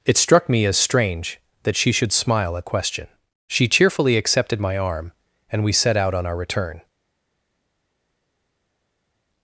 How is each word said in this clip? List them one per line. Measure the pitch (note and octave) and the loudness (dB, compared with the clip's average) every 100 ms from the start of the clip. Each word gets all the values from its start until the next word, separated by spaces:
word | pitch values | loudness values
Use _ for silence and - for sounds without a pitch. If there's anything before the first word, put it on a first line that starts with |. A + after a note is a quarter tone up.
It | - A#2 | 2 0
struck | - E3+ - | 4 4 4
me | A#2 | 0
as | G#2 F#2+ | 2 0
strange | - B2+ G#2 E2 E2+ - _ _ | 0 0 0 -4 -10 -14 _ _
that | - | -4
she | - B2+ | 0 0
should | A2+ G#2+ | 0 0
smile | - - A2 F2+ F2 | -2 0 -2 -2 -6
at | |
question; | - G#2 - - D2+ _ _ _ _ | -4 -4 -4 -8 -14 _ _ _ _
she | - A#2+ | 0 2
cheerfully | - F#3 - C#3 | 4 4 4 2
accepted | A2+ - - - A2 | 2 2 0 0 -2
my | G2 G2 | -2 -2
arm | F#2+ D#2+ E2+ _ _ _ _ | -2 -4 -8 _ _ _ _
and | G#2+ | -2
we | G#2+ | 0
set | G2+ A#2+ G#2 | 2 2 2
out | F#2+ | 0
on | F#2 F2 | -2 -4
our | E2+ | -6
return. | F2+ - F2 D#2+ _ _ _ _ _ _ _ _ _ _ _ _ _ _ _ _ _ _ _ _ _ _ _ _ _ _ | -4 -6 -6 -10 _ _ _ _ _ _ _ _ _ _ _ _ _ _ _ _ _ _ _ _ _ _ _ _ _ _